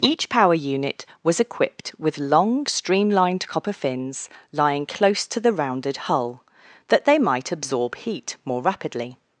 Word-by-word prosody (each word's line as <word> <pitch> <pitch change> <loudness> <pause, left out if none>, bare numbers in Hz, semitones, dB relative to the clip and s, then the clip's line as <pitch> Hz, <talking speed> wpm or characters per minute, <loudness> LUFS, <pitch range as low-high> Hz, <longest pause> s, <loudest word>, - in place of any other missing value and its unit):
Each 305 +5 +3
power 200 -9 +6
unit 140 -3 -3 0.2
was 165 +1 +2
equipped - - -2
with 155 -2 -1
long 180 - +3
streamlined 185 -4 +2
copper 185 +6 -4
fins 130 -6 -5 0.2
lying 145 -1 +1
close 200 +3 +2
to - - -3
the 235 0 +3
rounded 140 -4 -4
hull, 125 -2 -1 0.4
that - - +4
they 295 +1 +6
might 130 - +1
absorb 135 -7 -3
heat 220 -4 -7
more 125 -2 -4
rapidly. 125 -9 -3
155 Hz, 145 wpm, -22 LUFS, 135-205 Hz, 0.4 s, power